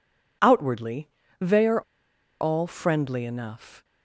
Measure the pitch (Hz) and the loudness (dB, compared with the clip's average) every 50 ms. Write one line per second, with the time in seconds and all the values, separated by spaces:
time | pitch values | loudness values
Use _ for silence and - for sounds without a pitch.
0 | _ _ _ _ _ _ _ _ 190 233 240 - 156 131 120 110 117 113 117 139 | _ _ _ _ _ _ _ _ 4 4 6 4 2 -4 -4 -4 -6 -8 -10 -10
1 | 156 _ _ _ _ _ _ _ 185 170 208 214 220 226 226 226 - _ _ _ | -12 _ _ _ _ _ _ _ 0 2 4 4 4 2 0 -2 -4 _ _ _
2 | _ _ _ _ _ _ _ _ - 160 160 160 170 175 - - - 180 156 151 | _ _ _ _ _ _ _ _ -2 -2 0 -2 -4 -4 -8 -4 -2 0 0 0
3 | 143 127 127 123 120 117 120 123 117 110 113 - - - - - _ _ _ _ | -2 -4 -4 -6 -6 -6 -8 -8 -10 -10 -12 -14 -20 -20 -20 -20 _ _ _ _